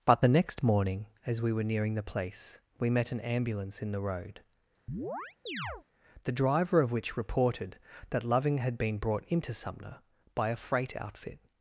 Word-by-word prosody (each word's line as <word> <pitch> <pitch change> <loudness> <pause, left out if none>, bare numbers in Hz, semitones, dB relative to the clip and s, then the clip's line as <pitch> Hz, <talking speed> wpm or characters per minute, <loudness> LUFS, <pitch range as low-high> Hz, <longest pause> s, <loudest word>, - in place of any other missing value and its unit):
But 120 0 +7
the 130 - +8
next 160 +3 +4
morning 100 -3 +3 0.2
as 115 -1 -1
we 115 -1 +2
were 110 -1 0
nearing 110 0 0
the 105 -1 -4
place 95 -3 -4 0.2
we 120 - +2
met 120 0 +2
an 120 - -2
ambulance 115 -4 -2
in 105 - -3
the 100 - -2
road, 95 -3 -5 1.8
the - - -1
driver 155 +8 +5
of 130 -6 +3
which 120 0 -2
reported 120 +3 0 0.3
that - - 0
Loving 130 +5 +3
had 125 -2 -1
been 110 -2 0
brought 105 0 -1
into 170 -7 0
Sumner 110 - -5 0.4
by 110 - +1
a 115 - -1
freight 130 +2 -1
outfit. 105 -1 -10
115 Hz, 170 wpm, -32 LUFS, 105-125 Hz, 1.8 s, the